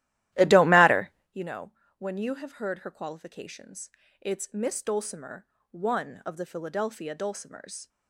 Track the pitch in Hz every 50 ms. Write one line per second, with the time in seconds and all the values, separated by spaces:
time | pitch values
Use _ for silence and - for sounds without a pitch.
0 | _ _ _ _ _ _ _ - 185 185 196 185 165 160 175 175 175 170 - 95
1 | 190 - _ _ _ _ _ 196 180 170 123 101 85 - _ _ _ _ _ _
2 | 190 190 185 196 214 247 269 277 294 269 - - 226 190 185 185 - 180 _ _
3 | 170 156 156 160 - 165 - 156 - 165 - - - - 190 - - - _ _
4 | _ _ _ _ _ - 196 190 - _ - 208 220 285 - - - - 208 208
5 | 208 - - 160 131 - - 185 _ _ _ _ _ _ - 170 185 226 247 202
6 | 147 139 123 - - - 170 156 180 - - 170 160 160 143 202 214 220 220 -
7 | 165 151 156 165 196 202 196 - - - - - - - - - - _ _ _
8 | _